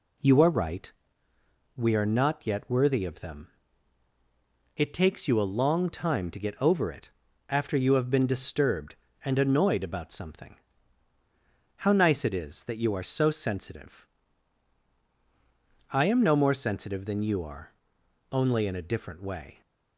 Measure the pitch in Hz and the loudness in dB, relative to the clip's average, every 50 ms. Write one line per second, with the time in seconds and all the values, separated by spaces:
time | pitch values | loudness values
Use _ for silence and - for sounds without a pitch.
0 | _ _ _ _ - 139 131 135 160 175 160 117 85 80 82 98 - - _ _ | _ _ _ _ 4 6 8 8 6 6 4 0 -2 -2 -6 -8 -10 -16 _ _
1 | _ _ _ _ _ _ _ _ _ _ _ _ _ _ _ 127 117 117 110 107 | _ _ _ _ _ _ _ _ _ _ _ _ _ _ _ -2 0 2 2 2
2 | 104 104 110 120 131 147 156 - - 113 101 104 - - 123 123 139 147 135 113 | 2 2 2 2 0 0 -2 -4 -4 -4 -4 -4 -4 -2 0 2 2 2 2 0
3 | 92 87 78 - - 85 76 73 73 _ _ _ _ _ _ _ _ _ _ _ | -2 -4 -6 -8 -14 -14 -12 -14 -16 _ _ _ _ _ _ _ _ _ _ _
4 | _ _ _ _ _ _ _ _ _ _ _ _ _ _ _ - 151 143 - - | _ _ _ _ _ _ _ _ _ _ _ _ _ _ _ -4 -4 -2 0 2
5 | 185 190 190 - - - 120 107 104 95 98 113 131 139 160 175 180 175 - - | 2 2 2 0 -2 0 2 2 2 0 0 0 0 0 0 0 -2 -4 -4 -4
6 | - 170 147 107 90 85 - 98 98 104 - - 131 156 185 165 113 85 71 - | -2 -2 -2 0 -2 -4 -6 -6 -6 -6 -4 0 2 2 2 2 -2 -6 -6 -10
7 | - - _ _ _ _ _ _ _ - 139 143 139 - - 139 131 131 135 131 | -18 -20 _ _ _ _ _ _ _ -4 -2 -2 -2 0 -2 0 2 4 2 2
8 | 123 127 131 135 131 127 131 120 - - - - 143 131 101 80 76 - - _ | 2 0 0 0 2 2 0 -2 -2 -4 0 0 2 2 0 -2 -6 -12 -20 _
9 | _ _ _ _ - 139 131 135 139 135 135 139 185 202 131 95 92 82 90 87 | _ _ _ _ -4 -2 0 0 2 2 2 2 2 2 0 -2 -2 -6 -8 -8
10 | 80 - - - 92 78 78 - - - - _ _ _ _ _ _ _ _ _ | -8 -10 -12 -12 -12 -12 -12 -16 -18 -20 -20 _ _ _ _ _ _ _ _ _
11 | _ _ _ _ _ _ _ _ _ _ _ _ _ _ _ _ - 196 208 196 | _ _ _ _ _ _ _ _ _ _ _ _ _ _ _ _ 2 2 4 6
12 | 185 165 143 - - 110 95 90 80 73 - - - - 117 110 113 113 101 92 | 6 4 4 2 0 -2 -2 -2 -6 -6 -12 -12 -8 -8 -6 -2 -2 -2 -2 -2
13 | 92 - - - 151 156 151 - - 120 101 95 - - - - - - - - | -4 -4 0 2 2 2 2 0 -4 -4 -4 -4 -8 -12 -14 -16 -18 -20 -20 -20
14 | _ _ _ _ _ _ _ _ _ _ _ _ _ _ _ _ _ _ _ _ | _ _ _ _ _ _ _ _ _ _ _ _ _ _ _ _ _ _ _ _
15 | _ _ _ _ _ _ _ _ _ _ _ _ _ _ _ _ _ _ - 135 | _ _ _ _ _ _ _ _ _ _ _ _ _ _ _ _ _ _ -2 0
16 | 147 185 233 254 233 165 151 147 143 139 135 131 - 113 101 92 - 98 98 95 | 2 2 2 2 4 4 4 4 4 2 2 0 -2 -2 -2 -2 -4 -6 -6 -6
17 | 98 101 101 104 107 107 104 92 82 76 71 71 76 - _ _ _ _ _ _ | -4 -4 -4 -2 0 0 0 -2 -4 -6 -12 -14 -16 -20 _ _ _ _ _ _
18 | _ _ _ _ _ _ - 131 131 131 123 113 107 98 92 92 85 82 117 110 | _ _ _ _ _ _ -2 0 2 2 2 2 0 0 -2 -4 -4 -4 -4 -4
19 | - - - 87 98 98 95 82 71 69 - _ _ _ _ _ _ _ _ | -4 -10 -14 -10 -8 -8 -8 -8 -10 -14 -20 _ _ _ _ _ _ _ _